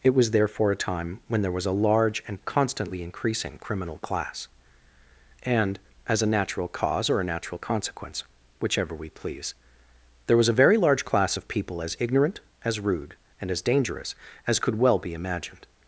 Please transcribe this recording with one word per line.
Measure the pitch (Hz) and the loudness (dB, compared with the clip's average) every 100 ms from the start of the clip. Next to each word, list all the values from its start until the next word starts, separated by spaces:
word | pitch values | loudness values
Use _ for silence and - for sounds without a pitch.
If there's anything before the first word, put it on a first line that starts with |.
It | 131 | 4
was | 131 113 | 4 4
therefore | 107 104 - 107 | 4 2 2 0
a | 98 | 0
time | - 90 85 92 - | -2 -4 -4 -8 -2
when | 113 | 0
there | 98 | 0
was | 90 90 | 0 0
a | |
large | 98 107 110 113 104 - | 2 4 4 4 0 -8
and | 98 | -10
constantly | - 143 131 - 92 92 | -2 0 0 -2 -6 -6
increasing | 87 - 117 110 71 71 | -8 -4 -2 -2 -6 -10
criminal | - 101 87 78 | -6 -4 -4 -8
class: | - 92 - - - _ _ _ _ _ - - - - | -4 -4 -4 -10 -16 _ _ _ _ _ -20 -20 -20 -10
and, | 127 120 98 101 _ _ - | 0 2 0 -4 _ _ -4
as | 110 | 0
a | 107 | 2
natural | 107 95 - 85 | 2 0 -4 -6
cause | - 78 80 113 | -2 -2 0 0
or | 117 | 0
a | 90 | 0
natural | 82 - 87 | -4 -6 -10
consequence, | - 113 - - 76 - - _ _ _ | -4 -4 -4 -10 -10 -12 -14 _ _ _
whichever | 110 - 85 | -2 -2 -2
we | 78 80 | -6 -12
please, | - 87 67 - - _ _ - - _ _ | -8 -8 -8 -10 -14 _ _ -20 -20 _ _
there | - 117 | 2 4
was | 117 | 6
a | 113 | 6
very | 143 220 | 6 6
large | 165 135 | 4 2
class | - 107 95 | 2 0 2
of | - - | -2 -4
people | 107 90 85 | -4 -4 -6
as | 82 - | -6 -4
ignorant, | 120 135 147 - _ _ | 0 2 2 0 _ _
as | 113 107 | -4 -2
rude, | 101 87 71 - _ _ | 0 0 -4 -18 _ _
and | 92 | -4
as | 90 | -2
dangerous | - 135 120 69 71 - - - - | 2 2 0 -4 -10 -14 -18 -8 -2
as | 113 | 0
could | - 110 | 0 2
well | 127 98 | 4 4
be | 85 | -2
imagined. | 82 92 90 - - - _ | -6 -4 -6 -8 -16 -20 _